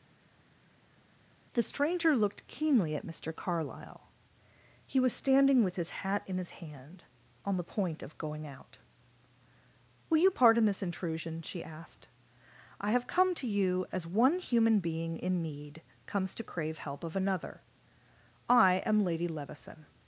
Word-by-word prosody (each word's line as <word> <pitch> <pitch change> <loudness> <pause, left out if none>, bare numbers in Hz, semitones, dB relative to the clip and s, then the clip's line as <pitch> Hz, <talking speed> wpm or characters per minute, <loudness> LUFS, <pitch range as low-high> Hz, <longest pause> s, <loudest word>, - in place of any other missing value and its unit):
The 235 - +3
stranger 320 +5 +2
looked 210 -3 -1
keenly 255 - +1
at 150 - -4
Mister 160 -1 -6
Carlyle. 165 -2 -5 0.8
He 265 - +1
was 255 -2 +3
standing 270 -2 +5
with 180 -2 -2
his 175 -2 -2
hat 200 +1 -2
in 185 -1 -2
his 180 -1 -4
hand, 150 +2 -13 0.4
on 200 -1 0
the 175 - -2
point 175 -3 -3
of 150 - -13
going 155 -1 -5
out. 135 -2 -13 1.3
"Will 320 - +5
you 375 +4 +6
pardon 235 -8 +5
this 200 -1 0
intrusion?" 165 -2 -4
she 170 +1 -6
asked. 160 +1 -12 0.7
"I 205 +1 -1
have 245 +1 +1
come 370 0 +3
to 275 -7 -3
you 185 -4 +1
as 185 -3 -3
one 240 - +3
human 225 - +3
being 165 -1 -3
in 180 0 -1
need 150 -1 -7 0.2
comes 190 -2 -1
to 230 - -4
crave 160 -5 -5
help 140 +1 -7
of 165 +3 -5
another. 190 -2 -2 0.8
I 185 -7 +6
am 215 -1 +3
Lady 175 -2 -1
Levison." 155 -1 -9
185 Hz, 150 wpm, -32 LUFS, 165-230 Hz, 1.3 s, you